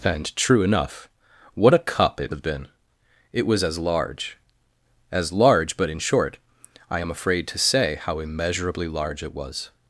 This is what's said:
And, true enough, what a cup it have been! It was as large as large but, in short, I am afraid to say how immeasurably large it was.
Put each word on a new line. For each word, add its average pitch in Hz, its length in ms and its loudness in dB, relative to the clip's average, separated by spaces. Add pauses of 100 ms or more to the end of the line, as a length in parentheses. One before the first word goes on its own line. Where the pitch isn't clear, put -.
And, 80 320 -2
true 117 280 4
enough, 92 440 0 (460)
what 113 200 8
a 170 60 4
cup - 420 0
it 67 120 -6
have 73 140 -10
been! 71 240 -6 (680)
It 120 140 -2
was 107 160 2
as 82 160 -2
large 82 580 -4 (760)
as 87 220 -2
large 98 440 4
but, 90 120 0
in 80 100 -8
short, 85 380 0 (520)
I 87 120 -2
am 85 100 -4
afraid 87 380 -2
to - 100 -8
say 87 420 0
how 80 180 -4
immeasurably 85 680 -4
large 76 360 -6
it 78 120 -10
was. 69 360 -10 (200)